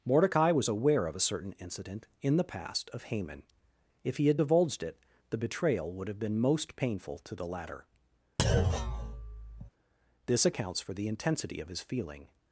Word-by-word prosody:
Mordecai 155 +4 +5
was 140 -7 +3
aware 125 +3 +3
of 80 - -5
a 95 -1 +5
certain 95 0 -2
incident 95 +4 -10
in 140 +3 +3
the 180 - +4
past - - -5
of - - -11
Haman. 80 -10 -6 0.6
If 130 +1 -3
he 145 -2 +3
had 150 +1 +5
divulged 160 - +4
it, 80 - -7 0.3
the - - -2
betrayal - - -1
would 95 +2 -8
have 105 0 -8
been 110 -1 -1
most 150 +6 +1
painful 100 - -4
to - - -12
the 90 - -7
latter. 90 -2 -9 2.4
This 120 +7 +6
accounts 90 - 0
for 95 - -9
the 100 +3 -4
intensity 145 +9 -2
of - - -10
his - - -5
feeling. 70 -1 -7
110 Hz, 170 wpm, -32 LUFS, 90-150 Hz, 2.4 s, This